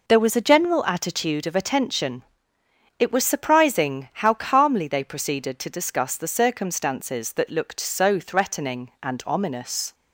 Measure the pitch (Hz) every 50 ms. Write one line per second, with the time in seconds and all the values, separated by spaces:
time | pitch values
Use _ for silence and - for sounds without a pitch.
0 | _ _ 226 226 220 226 - 240 208 - 294 311 339 349 349 302 - 165 180 -
1 | - 175 - - - 165 151 151 147 165 160 190 190 - 269 277 269 - - -
2 | 156 131 120 127 _ _ _ _ _ _ _ _ _ _ _ _ _ _ _ _
3 | 240 233 - 262 - - - 277 - - 311 320 320 294 - - 151 143 135 135
4 | 135 - _ - - 214 233 _ - - - 175 190 - 269 202 160 143 147 139
5 | 139 _ - 143 - - 147 139 - 139 127 _ - 160 - 170 175 - - -
6 | 127 131 - - 165 165 - - 233 247 240 - 202 185 160 - - 147 135 -
7 | - - 131 120 110 - - - - - 151 160 151 - - - - - - -
8 | 185 202 202 175 - - - 185 196 - - - 147 131 127 123 123 123 _ _
9 | - 135 127 123 - - 147 185 202 170 127 123 120 - - - - - _ _
10 | _ _